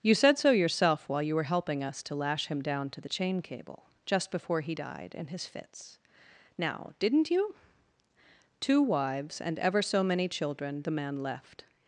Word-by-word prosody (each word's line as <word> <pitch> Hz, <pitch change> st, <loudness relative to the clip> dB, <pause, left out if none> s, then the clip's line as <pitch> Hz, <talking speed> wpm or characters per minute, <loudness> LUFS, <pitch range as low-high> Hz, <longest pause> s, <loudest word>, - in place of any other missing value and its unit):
You 220 Hz, 0 st, +7 dB
said 280 Hz, +4 st, +7 dB
so 295 Hz, -1 st, +6 dB
yourself 170 Hz, -, +4 dB
while 140 Hz, +1 st, -1 dB
you 155 Hz, +1 st, -1 dB
were 160 Hz, -, +2 dB
helping 155 Hz, -3 st, -1 dB
us 135 Hz, -, -6 dB
to 145 Hz, -, -7 dB
lash 145 Hz, +1 st, -1 dB
him 145 Hz, -3 st, -3 dB
down 140 Hz, -1 st, -3 dB
to -, -, -12 dB
the 140 Hz, -, -11 dB
chain 185 Hz, +1 st, -1 dB
cable, -, -, -13 dB, 0.2 s
just 190 Hz, -1 st, 0 dB
before 170 Hz, -2 st, -2 dB
he 165 Hz, +2 st, -5 dB
died 145 Hz, -, -8 dB
in 165 Hz, -, -9 dB
his 180 Hz, +2 st, -7 dB
fits. -, -, -14 dB, 0.6 s
Now, -, -, -4 dB
didn't 300 Hz, +10 st, +4 dB
you? 380 Hz, +2 st, +2 dB, 1.1 s
Two 275 Hz, +1 st, +5 dB
wives 140 Hz, -, 0 dB
and 165 Hz, -1 st, -4 dB
ever 205 Hz, +3 st, +3 dB
so 200 Hz, -1 st, +2 dB
many 180 Hz, -1 st, +1 dB
children 145 Hz, -3 st, -4 dB
the 165 Hz, -, -3 dB
man 140 Hz, -2 st, -3 dB
left. 135 Hz, -1 st, -8 dB
165 Hz, 185 wpm, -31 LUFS, 145-195 Hz, 1.1 s, You